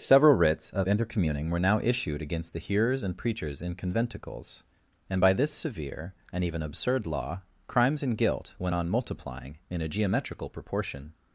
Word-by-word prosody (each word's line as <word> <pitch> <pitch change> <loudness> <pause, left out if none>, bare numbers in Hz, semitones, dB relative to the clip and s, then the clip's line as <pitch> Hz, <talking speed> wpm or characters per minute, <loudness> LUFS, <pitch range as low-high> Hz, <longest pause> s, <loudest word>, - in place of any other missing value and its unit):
Several 145 +2 +9
writs 80 - +4
of 95 -2 -1
intercommuning 95 -7 0
were 85 - 0
now 100 +4 +3
issued 120 - 0
against 80 +2 -4
the 85 - -5
hearers 115 +8 +1
and 90 -3 -3
preachers 80 - -4
in 90 0 -5
conventicles; 100 +4 -4 0.5
and 95 -1 -1
by 95 +1 +7
this 145 +9 +3
severe 85 - 0 0.2
and 90 0 -2
even 85 -1 -3
absurd 110 - 0
law, 80 +3 -4 0.3
crimes 130 +5 +3
and 125 -4 0
guilt - - -1
went 90 -1 -1
on 85 -1 -1
multiplying 75 -4 -4
in 90 - -4
a 80 - -2
geometrical 100 +4 -2
proportion. 70 +3 -6
90 Hz, 170 wpm, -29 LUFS, 80-115 Hz, 0.5 s, Several